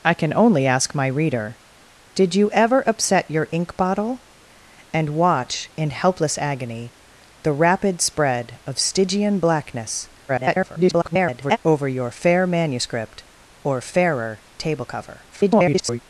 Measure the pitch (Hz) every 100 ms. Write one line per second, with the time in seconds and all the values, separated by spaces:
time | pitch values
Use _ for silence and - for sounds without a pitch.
0 | 165 170 160 - 226 160 135 131 - 147
1 | 135 131 160 123 107 113 - - - -
2 | - - 190 190 208 - 226 262 - -
3 | - 185 - 156 151 165 175 - 185 196
4 | 220 254 - - - - - - - 160
5 | 151 151 180 151 120 - - - 156 127
6 | 180 185 151 - 143 135 120 113 117 -
7 | - - - - 156 143 170 190 202 175
8 | - - 143 120 117 120 - 131 - -
9 | 190 202 208 196 165 156 - 120 110 -
10 | - - - 131 175 185 190 - 180 170
11 | - 180 175 123 139 160 160 151 139 127
12 | 120 - 175 175 185 170 165 123 - 120
13 | 110 - - - - - 147 127 - 180
14 | 180 135 113 107 - - 165 147 123 113
15 | - - - - 202 214 175 165 - 120